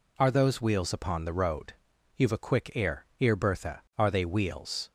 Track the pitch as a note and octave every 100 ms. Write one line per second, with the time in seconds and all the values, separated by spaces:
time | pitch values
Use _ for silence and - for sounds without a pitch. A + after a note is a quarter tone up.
0 | _ - C3+ C3+ C3+ C3+ A2+ G2+ F2 -
1 | - E2 E2 E2+ F2+ D2+ - - _ _
2 | _ - B2 A2 - B2 - C3 F#2 C#2
3 | _ _ B2+ G#2 G#2 F#2 E2+ C#2+ _ -
4 | G#2+ F#2+ F2 G#2 F#2 C2+ - - -